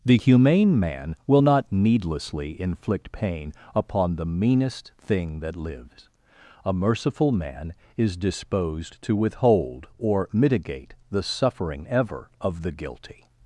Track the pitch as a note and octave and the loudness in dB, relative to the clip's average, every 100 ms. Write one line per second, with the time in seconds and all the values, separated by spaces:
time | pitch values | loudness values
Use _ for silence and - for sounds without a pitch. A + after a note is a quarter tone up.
0 | B2 B2 - B2+ C3 F3+ G#3 C3+ E2+ C2+ | 4 4 6 6 8 6 4 4 0 -4
1 | D2+ D#2+ - C#3 C#3+ C#3 - G2 G#2+ A#2 | -8 -8 2 4 6 4 2 2 4 2
2 | F2 D2+ - D#2 D2 E2+ F2+ E2+ - F#2+ | 0 -6 -6 -8 -8 -6 -6 -4 -4 -4
3 | - - G2+ E2 D2+ - - A2 - G2+ | -6 -6 -6 -4 -10 -14 -4 -4 -2 -2
4 | F2+ D#2+ E2 E2+ A2 C3 C3 - - _ | 0 -2 -4 0 2 2 0 -6 -20 _
5 | - G2 E2+ D#2 D#2+ D#2+ D#2+ D2+ C#2+ - | -4 -2 -2 -8 -10 -8 -10 -10 -16 -20
6 | _ _ _ _ - - G2 F#2 G2 A#2 | _ _ _ _ -20 -8 -4 0 0 0
7 | D3 - D3+ A2 D2 C2 E2 - _ - | -2 0 0 0 -4 -10 -12 -14 _ -2
8 | A2+ F2+ F#2+ - - G2 E2+ D#2 E2 - | -2 0 -4 -4 -4 -2 -2 -6 -10 -12
9 | - G#2 G#2+ - B2 G2+ C2 B1+ - - | -2 0 0 2 4 4 0 -10 -18 -6
10 | A2 G2+ F#2 G#2 C3 A#2 F2+ C2+ - - | -2 -2 0 2 2 2 -2 -12 -12 -20
11 | _ G2+ - - C3 - E2+ C#2+ D2+ B2 | _ -6 -4 -2 -2 0 -6 -6 -2 -2
12 | A#2+ C2+ - _ G2 E2+ F2 D2 D2 A#1+ | -2 -8 -14 _ -6 -4 -6 -6 -12 -12
13 | - - _ _ | -18 -20 _ _